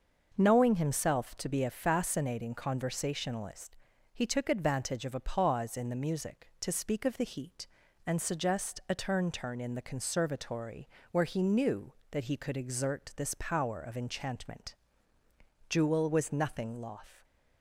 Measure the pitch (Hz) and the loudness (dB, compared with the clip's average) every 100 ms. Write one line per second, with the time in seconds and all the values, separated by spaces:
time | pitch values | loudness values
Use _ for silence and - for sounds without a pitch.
0 | _ _ _ - 202 226 247 190 151 - | _ _ _ 4 8 8 8 6 2 2
1 | 170 135 - - - 135 127 - 170 165 | 2 2 0 -8 -2 0 0 0 2 2
2 | 180 175 139 120 117 120 139 131 127 - | 2 0 0 -2 -4 -4 -2 0 -2 -2
3 | 143 143 - 117 101 - - - - _ | -2 -2 -4 -4 -6 -10 -18 -20 -20 _
4 | _ - 240 277 277 240 151 139 - 127 | _ -4 0 0 2 2 2 2 -2 -4
5 | 131 127 - - 180 120 117 - 120 123 | -4 -4 -2 2 4 2 -2 -4 -4 -2
6 | 147 160 - - - _ - - - 214 | 0 -2 -4 -14 -20 _ -4 -4 -2 0
7 | 262 - 233 - 139 - - _ _ _ | 0 0 -4 -4 -12 -14 -18 _ _ _
8 | - 165 - 170 180 190 - - - 185 | -2 0 0 0 0 0 -2 -10 -6 -4
9 | - 190 180 - 123 123 120 120 - 135 | 0 2 0 -2 -6 -4 -4 -6 -6 -6
10 | - 180 165 139 - 117 113 - 151 - | -2 0 0 -2 -4 -6 -6 -12 -16 -20
11 | - 170 165 190 190 208 269 101 - - | -2 0 2 2 4 4 4 0 -6 -20
12 | _ 151 120 143 - 135 127 123 135 143 | _ -4 -2 -4 -2 -4 -4 -2 -2 -2
13 | - - 143 - - 165 127 101 76 117 | -8 -6 -6 -4 -2 0 0 -2 -6 -6
14 | 123 - 139 123 - - - - _ _ | -6 -4 -6 -6 -8 -12 -14 -18 _ _
15 | _ _ _ _ - _ - 170 156 160 | _ _ _ _ -20 _ 0 2 4 4
16 | 160 156 - 143 151 - 113 120 113 104 | 4 2 2 0 0 -2 -6 -6 -8 -10
17 | - - _ _ _ _ | -16 -20 _ _ _ _